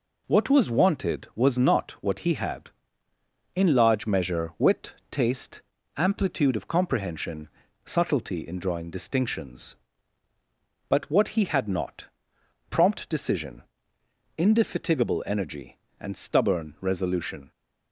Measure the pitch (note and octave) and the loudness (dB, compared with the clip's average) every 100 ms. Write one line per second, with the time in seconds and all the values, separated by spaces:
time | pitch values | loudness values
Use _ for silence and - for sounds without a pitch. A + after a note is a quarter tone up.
0 | _ _ - E3 G#3+ C#4 D3 A#2 F#3 D#3 | _ _ 0 2 4 2 4 4 2 2
1 | F2 D2 - - C3 B2 C3+ D#3 - - | -2 -4 -8 0 2 4 2 2 -2 -6
2 | G2+ F#2+ F3 C3+ F2+ C2+ - _ _ _ | -4 -2 -2 -2 -2 -6 -12 _ _ _
3 | _ _ _ _ _ - F#3+ B2 A2+ A2 | _ _ _ _ _ 0 4 6 4 4
4 | - G2 F2 E2+ E2 - D#3 G3 - - | 2 0 2 -2 -4 2 2 2 -8 -20
5 | _ - A#2+ C3 - - _ _ _ - | _ -2 0 0 -8 -12 _ _ _ -2
6 | F3+ G3 F#3+ - C#3 A#2 - E3+ F#3 A#2 | -2 0 -2 2 0 0 0 -2 0 -2
7 | G2 D#2+ - D#2 D#2 _ _ _ - - | -2 -6 -6 -8 -12 _ _ _ -4 -2
8 | E3+ C3+ - F2 D#2 F2+ F#2 E2+ E2+ F2+ | 2 0 -2 -6 -4 -4 -2 -4 -6 -8
9 | - C3 B2 - C#2 B1 - - _ _ | -4 -2 -2 -6 -10 -8 -8 -8 _ _
10 | _ _ _ _ _ _ _ _ _ C#3+ | _ _ _ _ _ _ _ _ _ 0
11 | - D#3+ G#3 A3 F#3+ D3 G#2+ F2+ C#2 - | 2 0 2 0 0 0 0 -2 -4 -10
12 | - _ _ _ _ _ _ - F#3 G3+ | -20 _ _ _ _ _ _ 2 4 2
13 | - C3+ - F#2 D2 A#1 - _ _ _ | -6 -4 -2 -2 -4 -12 -20 _ _ _
14 | _ _ _ - F#3 A3 - - - D3 | _ _ _ 0 2 4 2 -2 0 0
15 | G2+ E2+ - G#2 D#2+ D2+ B1+ _ _ _ | 2 0 -2 -4 -4 -8 -12 _ _ _
16 | - G2 - C#3 A2 F2 D#2 - F#2+ F2+ | -8 -6 0 2 2 0 -2 -6 -4 0
17 | F#2 F2+ - D2+ C#2 _ _ _ _ | 0 -2 -4 -10 -16 _ _ _ _